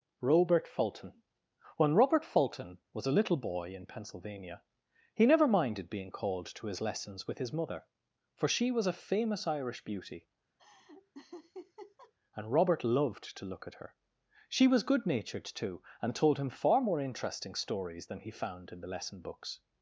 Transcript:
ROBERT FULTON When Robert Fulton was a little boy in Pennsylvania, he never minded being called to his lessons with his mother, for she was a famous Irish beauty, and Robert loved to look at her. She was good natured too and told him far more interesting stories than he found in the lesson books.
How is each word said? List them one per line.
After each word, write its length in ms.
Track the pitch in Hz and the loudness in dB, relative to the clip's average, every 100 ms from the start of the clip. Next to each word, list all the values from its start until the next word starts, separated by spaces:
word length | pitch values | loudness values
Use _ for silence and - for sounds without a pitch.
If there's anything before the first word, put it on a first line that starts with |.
| _ _ | _ _
ROBERT 480 | 123 165 175 170 - | 4 6 6 2 2
FULTON 540 | - 110 - 92 - _ _ _ _ - - | -2 -2 -2 -16 -18 _ _ _ _ -20 2
When 160 | 151 | 6
Robert 320 | 160 269 320 | 8 6 4
Fulton 540 | - - 139 - 95 92 _ | 4 2 2 -2 -12 -14 _
was 140 | - | -4
a 60 | 131 | 2
little 260 | 156 220 160 | 2 2 0
boy 380 | 107 87 87 | 0 -4 -6
in 100 | 92 | -10
Pennsylvania, 760 | 90 120 104 92 101 101 92 85 _ _ _ _ _ | -10 -10 -10 -10 -10 -10 -10 -12 _ _ _ _ _
he 140 | - 233 | 4 6
never 200 | 302 294 | 6 6
minded 440 | 202 131 98 87 | 4 2 -2 -6
being 180 | 101 95 | -6 -6
called 380 | - 104 92 90 | -4 -4 -4 -6
to 200 | - 107 | -8 -6
his 140 | 92 | -4
lessons 460 | 110 - - 95 - | -4 -4 -10 -10 -8
with 100 | 117 | -6
his 160 | 123 | -4
mother, 320 | 151 165 85 _ _ _ _ _ | -4 -4 -6 _ _ _ _ _
for 120 | _ 147 | _ 0
she 240 | - 247 | 2 2
was 160 | 240 196 | 2 0
a 60 | |
famous 520 | - - 202 226 214 | -4 -2 0 0 -2
Irish 380 | 170 151 127 110 | -2 -2 -4 -6
beauty, 440 | - 101 - 85 _ _ _ _ - - _ 349 _ 285 - 339 _ 381 - - 415 _ 523 _ _ | -6 -6 -6 -14 _ _ _ _ -20 -20 _ -20 _ -20 -18 -20 _ -18 -18 -20 -20 _ -20 _ _
and 180 | - 107 | -12 -2
Robert 320 | 139 180 165 | 2 2 2
loved 520 | 117 127 143 - - - | 2 2 0 -2 -16 -12
to 80 | 98 | -10
look 200 | 92 - | -10 -12
at 80 | |
her. 200 | - - _ _ _ _ _ _ | -14 -18 _ _ _ _ _ _
She 160 | - 262 | 2 4
was 160 | 247 | 4
good 240 | - 269 196 | 4 0 2
natured 400 | 127 - 101 - | 0 -2 -8 -8
too 340 | - 107 87 - - | -6 -6 -6 -14 -6
and 120 | 113 | -4
told 220 | 120 156 139 | 2 2 4
him 140 | 139 | -2
far 280 | - 147 240 | 0 2 4
more 220 | 240 156 | 2 0
interesting 540 | 135 117 98 - 101 | -2 -4 -6 -6 -8
stories 520 | 92 - 107 90 85 - | -8 -4 -4 -4 -8 -10
than 140 | 98 | -10
he 100 | 110 | -10
found 400 | - 110 90 87 | -8 -8 -8 -14
in 100 | 90 | -12
the 60 | 90 | -8
lesson 340 | 92 - 95 | -8 -8 -10
books. 400 | 85 - - - _ _ | -12 -12 -14 -14 _ _